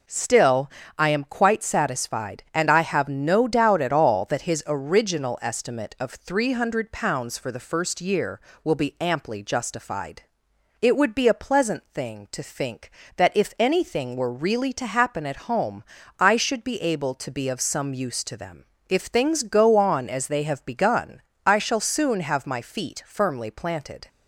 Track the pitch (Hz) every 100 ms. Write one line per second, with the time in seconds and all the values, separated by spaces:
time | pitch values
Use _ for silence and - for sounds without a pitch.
0 | _ - - 240 147 131 143 - - -
1 | 151 151 139 - 196 220 - 180 143 127
2 | - 113 104 95 _ 160 156 156 160 156
3 | 139 139 143 202 247 233 226 190 127 143
4 | 151 98 104 143 175 156 - 143 139 196
5 | 214 165 131 120 117 - - 117 104 -
6 | 131 - - 185 247 240 233 226 214 -
7 | 214 143 120 - 131 120 - 165 175 -
8 | 175 185 104 98 - - 156 151 143 _
9 | 175 160 - 104 101 127 - 113 - 98
10 | 82 - _ _ _ _ _ _ 240 226
11 | 285 233 240 208 - 277 226 160 _ -
12 | 123 107 101 - 143 - 135 107 - -
13 | - - 180 - 196 - 240 339 330 160
14 | 123 123 123 123 170 233 269 247 240 214
15 | 247 165 147 139 - 233 117 101 - -
16 | - _ 185 226 - 262 254 240 170 156
17 | 139 127 - 139 131 127 - 156 139 131
18 | 127 - - 113 95 80 _ _ _ 185
19 | - 233 285 320 220 208 220 214 196 151
20 | 117 131 127 147 151 165 - 123 196 220
21 | 80 - _ _ - 208 - 226 - -
22 | 294 208 151 143 143 123 - - 143 -
23 | - - 196 131 110 - 170 165 - 80
24 | - _